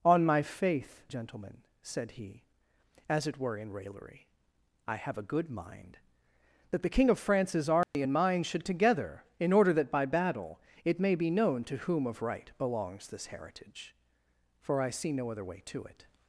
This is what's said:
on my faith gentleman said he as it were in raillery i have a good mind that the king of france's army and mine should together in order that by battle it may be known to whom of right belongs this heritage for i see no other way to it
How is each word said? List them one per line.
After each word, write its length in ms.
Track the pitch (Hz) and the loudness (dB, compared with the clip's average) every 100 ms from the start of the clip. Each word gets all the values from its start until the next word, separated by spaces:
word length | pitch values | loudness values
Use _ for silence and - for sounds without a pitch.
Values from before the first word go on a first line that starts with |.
on 220 | 175 175 | 8 6
my 160 | 165 151 | 6 4
faith 640 | 147 - 190 151 - - - | 2 -2 0 0 -4 -20 -12
gentleman 560 | 131 113 113 98 110 _ _ | -12 -10 -12 -14 -18 _ _
said 300 | - 151 113 | -8 -8 -8
he 300 | - 98 98 _ _ _ _ _ _ - | -12 -14 -16 _ _ _ _ _ _ -4
as 200 | 151 147 | -2 -2
it 100 | 131 | -4
were 180 | 127 107 | -4 -4
in 140 | 107 | -8
raillery 560 | 98 98 101 - - _ _ _ _ _ _ - | -10 -10 -14 -18 -20 _ _ _ _ _ _ -8
i 80 | 107 | -6
have 200 | - 110 | -6 -8
a 120 | 104 | -4
good 200 | 147 160 | -4 -4
mind 500 | 110 87 98 95 - _ _ _ _ _ _ _ | -8 -10 -16 -20 -20 _ _ _ _ _ _ _
that 120 | - | -4
the 80 | 180 | 0
king 180 | - 262 | 4 6
of 100 | 202 | 4
france's 500 | - 196 185 170 147 | 2 2 2 0 2
army 340 | 160 175 143 | 2 2 0
and 120 | 135 | 0
mine 300 | 143 185 180 | 2 2 2
should 220 | 160 175 | -2 -4
together 640 | - 175 220 180 90 - _ _ | -4 2 4 2 -2 -10 _ _
in 120 | 175 | 4
order 200 | 196 185 | 6 6
that 180 | 156 135 | 4 2
by 160 | 147 139 | 0 2
battle 540 | 160 180 123 82 78 _ - | 2 0 -2 -8 -14 _ -4
it 160 | 170 170 | -2 2
may 160 | 196 175 | 2 2
be 160 | 165 | 2
known 320 | 180 220 127 | 4 2 2
to 140 | 117 135 | -4 -6
whom 280 | - 165 123 | 0 0 0
of 160 | 110 | -2
right 300 | 113 101 - - | -4 -4 -10 -6
belongs 500 | 131 113 92 98 - | -2 -2 -4 -8 -14
this 180 | 107 - | -12 -12
heritage 720 | - 82 - - - - _ _ _ _ _ _ _ | -12 -14 -18 -20 -20 -20 _ _ _ _ _ _ _
for 200 | - 139 | -2 0
i 100 | 131 | 0
see 200 | - 165 | -2 -4
no 220 | 135 120 | -4 -4
other 120 | 107 | -6
way 180 | 90 87 - | -8 -10 -10
to 160 | 143 | -10
it 240 | - - - _ | -10 -18 -20 _